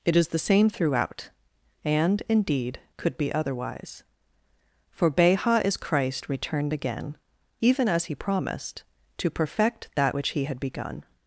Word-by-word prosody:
It 170 - +2
is 170 -1 +5
the 165 - -1
same 205 +5 +5
throughout, 150 - -1 0.6
and, 160 +7 +2
indeed, 145 - +1 0.2
could 130 - -2
be 145 -2 -1
otherwise, 135 -5 -5 0.9
for 170 - +2
Beha 190 - +4
is 195 -1 +1
Christ 135 -3 -1
returned 145 +2 -2
again, 145 +1 -5 0.4
even 250 +1 +4
as 170 -3 +2
He 150 - -5
promised, 195 +6 -4 0.3
to - - 0
perfect 215 +9 -1
that 140 -1 +2
which 140 0 -1
He 140 - -1
had 135 -3 -5
begun. 135 -1 -6
155 Hz, 145 wpm, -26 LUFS, 140-195 Hz, 0.9 s, is